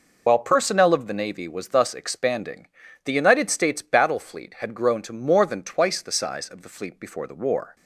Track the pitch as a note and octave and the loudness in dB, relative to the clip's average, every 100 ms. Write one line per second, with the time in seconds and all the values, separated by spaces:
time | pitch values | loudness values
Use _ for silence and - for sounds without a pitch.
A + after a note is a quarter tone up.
0 | _ _ - A#2 - F3+ - G3 F#3 D#3+ | _ _ 2 2 4 0 2 4 4 4
1 | A2+ G#2 G#2+ G2 E2+ E2+ F#2 C3 B2 C2 | 0 -6 -6 -6 -8 -10 0 2 2 -4
2 | - - B2 A#2+ F2 - - _ - - | -10 -2 -2 -2 -8 -14 -18 _ -20 -12
3 | - C#3 E3 C4 A#3+ - D#3+ C#3+ - A#2+ | -4 2 4 4 2 0 -2 -2 0 2
4 | D#3 B2+ - D#2+ - - A2 G#2+ A#2+ A2+ | 2 -2 -6 -16 -16 -12 -12 0 0 0
5 | G#2 A2+ C3 F#3 F3 G#2 F2+ - F3+ - | -6 -8 2 4 4 -2 -6 0 0 -2
6 | - - D#2+ C#2 - F#2+ F#2 - F#2+ _ | -6 -4 -4 -6 -12 -16 -20 -10 -10 _
7 | G#2+ - C#2 C#2 C3 F#2+ - _ | -14 -10 -10 -6 -2 -2 -4 _